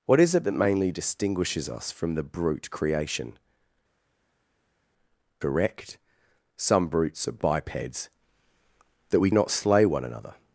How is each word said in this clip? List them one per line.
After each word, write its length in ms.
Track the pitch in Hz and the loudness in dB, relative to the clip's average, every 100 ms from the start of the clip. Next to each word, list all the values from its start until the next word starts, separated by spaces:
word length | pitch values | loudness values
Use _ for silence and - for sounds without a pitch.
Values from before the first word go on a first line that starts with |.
What 140 | - 135 | 4 4
is 140 | 170 | 6
it 100 | 175 | 2
that 80 | 101 | 0
mainly 380 | - 101 98 95 | 0 2 2 0
distinguishes 760 | 85 - - 101 92 87 82 67 | -2 -8 -4 -2 -2 -2 -4 -6
us 220 | 58 - | -10 -12
from 240 | - 85 | -6 -4
the 80 | 80 | -4
brute 480 | 73 87 85 76 - | -6 -4 -2 -2 -8
creation? 680 | - 78 78 78 - 60 - _ _ _ _ _ _ _ _ _ _ _ _ _ _ _ _ _ _ _ _ | -4 -2 -2 -4 -6 -8 -14 _ _ _ _ _ _ _ _ _ _ _ _ _ _ _ _ _ _ _ _
Erect? 540 | 71 71 104 - - - _ _ _ _ _ - | -2 0 0 -4 -20 -20 _ _ _ _ _ -10
Some 320 | - 101 85 | 2 2 4
brutes 400 | 82 80 - - | 0 0 -2 -8
are 40 | |
bipeds. 800 | - 78 78 - 65 64 - - _ _ _ _ _ _ _ _ _ _ | -2 -2 -2 -4 -8 -8 -10 -16 _ _ _ _ _ _ _ _ _ _
That 100 | 92 | 2
we 120 | 95 | 4
not 200 | 107 - | 4 2
slay 340 | - 104 101 104 | -2 4 6 4
one 180 | 71 | 2
another? 320 | 62 57 - - _ | -6 -10 -16 -20 _